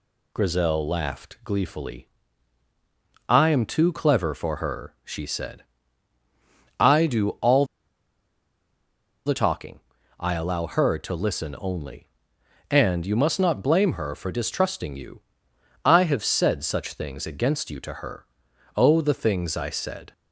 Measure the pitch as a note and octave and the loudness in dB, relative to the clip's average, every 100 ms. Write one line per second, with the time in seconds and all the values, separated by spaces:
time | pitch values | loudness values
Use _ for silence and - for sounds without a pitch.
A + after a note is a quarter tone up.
0 | _ _ _ - G2 F2 E2+ D#2 D#2 E2+ | _ _ _ -2 0 2 2 0 0 -2
1 | D2 - - - - G2+ F2+ - C2+ B1 | -2 -6 -14 -18 -4 -4 -2 -6 -10 -10
2 | - _ _ _ _ _ _ _ _ _ | -18 _ _ _ _ _ _ _ _ _
3 | _ _ - B2+ D#3+ D3 A2+ - E3+ D#3+ | _ _ 2 4 4 2 0 2 2 2
4 | D3+ A#2 E2+ D2+ E2 D2+ D2+ A#1 B1 _ | 2 2 0 -2 -4 -2 -4 -6 -10 _
5 | - - D2 - A#1+ A1+ _ _ _ _ | -12 -10 -8 -6 -8 -12 _ _ _ _
6 | _ _ _ _ _ _ _ - A#2+ D3+ | _ _ _ _ _ _ _ 0 2 4
7 | E3 A#2 G2+ - A#2 C3+ C#3+ _ _ _ | 2 2 0 2 2 4 2 _ _ _
8 | _ _ _ _ _ _ _ _ _ _ | _ _ _ _ _ _ _ _ _ _
9 | _ _ C#3 C#3 F#2+ D#2 - G1+ _ _ | _ _ -4 2 2 2 -8 -18 _ _
10 | _ _ F2 E2+ E2+ F2 E2+ - C3+ D#2 | _ _ -2 -2 -2 -2 -2 2 2 0
11 | - E2+ G2+ - D2+ - F#2+ F2+ D2 A#1+ | -4 -2 -2 -2 -8 -6 -4 -4 -6 -12
12 | _ _ _ _ _ _ _ D3 G#2 F2 | _ _ _ _ _ _ _ 4 4 2
13 | F2 G#2+ D3+ - F#3 A2+ B2+ E3+ G3+ F#2+ | 0 2 2 2 0 0 2 2 2 0
14 | D2 D2 F#2+ G#2 A#2 - F#3 - D#2 C#2 | -6 -6 -6 -4 -6 0 0 0 -8 -8
15 | B2+ G2 _ _ _ _ _ _ C3+ E3+ | -12 -16 _ _ _ _ _ _ 4 4
16 | F3 C3 - - E3 D#2+ D2+ F2 - - | 4 0 -2 0 0 0 -4 -4 -6 -8
17 | D2 C2+ - C#2+ B2 D3+ - C#2+ D2+ C#2 | -8 -6 -8 -2 -2 -2 -6 -8 -8 -10
18 | B1+ - _ _ _ _ _ - B2+ D#3+ | -10 -12 _ _ _ _ _ 4 6 6
19 | D3 C#3 A2+ F#2 F2 D#2+ D2 - - - | 2 0 0 0 -2 -4 -4 -6 -8 -10
20 | D#2+ _ _ | -14 _ _